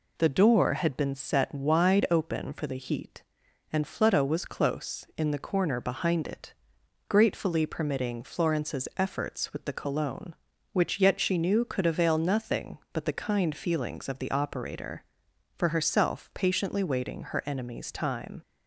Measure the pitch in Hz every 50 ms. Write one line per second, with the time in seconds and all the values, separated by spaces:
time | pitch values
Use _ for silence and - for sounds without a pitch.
0 | _ _ _ - 160 156 135 - 196 233 240 196 135 - - - - 156 127 -
1 | 143 139 139 - - - - 139 131 - - 139 135 147 156 165 175 185 190 202
2 | 190 - 170 165 156 _ - - - 135 139 - - 139 135 131 - - 156 -
3 | - - _ - _ _ _ _ _ _ _ _ _ _ - 151 147 - - -
4 | 220 220 208 151 139 139 156 180 - - - - 156 127 - - - - - -
5 | - _ _ - 156 151 147 143 - - - 196 190 160 127 123 - - 127 -
6 | - 170 175 170 147 - - - - - - _ _ _ _ _ _ _ _ _
7 | _ _ - 202 226 208 - - - 180 165 160 156 156 - - 156 147 139 131
8 | 127 120 120 117 120 - - - 170 160 156 151 147 - - 135 - - _ -
9 | 190 190 - - 92 - - - - - - - _ - 135 - - 143 139 151
10 | 151 135 - - - 175 - _ _ _ _ _ _ _ _ 185 175 - - -
11 | 190 196 196 - - - 196 170 165 180 202 226 240 - - - 170 165 156 165
12 | 170 165 160 160 165 175 196 220 - - - 113 - 55 - - _ _ _ 160
13 | - - 143 - - - 208 202 185 160 147 - - 170 170 151 123 82 71 80
14 | - - 131 127 135 - - 143 147 - - 131 120 71 - - - 55 78 -
15 | _ _ _ _ _ _ _ _ _ _ _ _ 175 160 160 160 - - - 220
16 | 175 - - - - _ _ - - 185 185 - - - - 202 196 156 135 127
17 | 127 - 120 - 139 - - - - 147 139 135 123 123 120 120 - - - -
18 | 165 143 127 117 - - - 160 - _ _ _ _